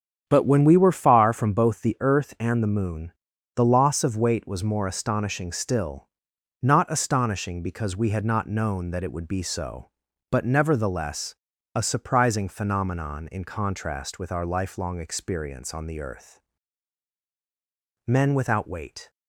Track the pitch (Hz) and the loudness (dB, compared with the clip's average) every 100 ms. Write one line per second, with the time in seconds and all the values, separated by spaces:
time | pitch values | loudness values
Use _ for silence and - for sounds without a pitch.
0 | _ _ _ 143 - 143 147 180 185 - | _ _ _ 4 6 6 8 8 6 4
1 | 147 120 107 117 110 98 117 107 117 - | 6 8 6 4 0 4 2 2 -2 0
2 | 135 143 135 - 117 120 107 104 92 80 | 2 2 0 -6 -2 0 0 0 -2 -6
3 | 80 _ _ _ _ - 120 123 143 - | -10 _ _ _ _ 0 4 4 4 2
4 | 147 110 117 113 - 92 107 104 95 - | -2 0 0 0 -4 -4 -2 -2 -2 -4
5 | - 107 104 - 87 - - 123 82 67 | -4 -2 -2 -6 -8 -8 -2 -2 -2 -8
6 | _ _ _ _ _ _ 123 151 - 160 | _ _ _ _ _ _ 2 4 2 -4
7 | - 139 120 95 - 87 87 - 107 92 | -2 0 0 -2 -6 -6 -8 -6 -6 -2
8 | 113 107 107 113 - 107 110 95 87 87 | 0 0 0 -2 -2 -2 -2 -2 -4 -4
9 | 87 71 82 95 87 - 69 62 - _ | -6 -8 -6 -6 -4 -6 -8 -10 -18 _
10 | _ _ _ 127 110 139 151 139 107 90 | _ _ _ -2 2 0 2 2 0 -2
11 | 76 - - - _ _ _ 120 - 123 | -6 -8 -12 -14 _ _ _ -4 -2 -4
12 | - 131 123 107 98 - 104 98 95 87 | 0 2 4 0 -4 -4 -2 0 -2 -4
13 | 76 73 78 95 87 - 101 95 85 69 | -8 -10 -10 -10 -8 -4 -4 -4 -6 -6
14 | 65 - 90 90 87 90 98 - 90 87 | -8 -10 -6 -4 -2 -2 -4 -6 -6 -6
15 | 80 - - 87 73 65 - 80 80 78 | -8 -10 -6 -6 -6 -10 -10 -8 -8 -8
16 | 69 - - _ _ _ _ _ _ _ | -10 -12 -20 _ _ _ _ _ _ _
17 | _ _ _ _ _ _ _ _ _ _ | _ _ _ _ _ _ _ _ _ _
18 | - 127 139 139 123 107 - 87 71 - | 0 2 4 2 0 -2 -2 -10 -12 -16
19 | - _ | -20 _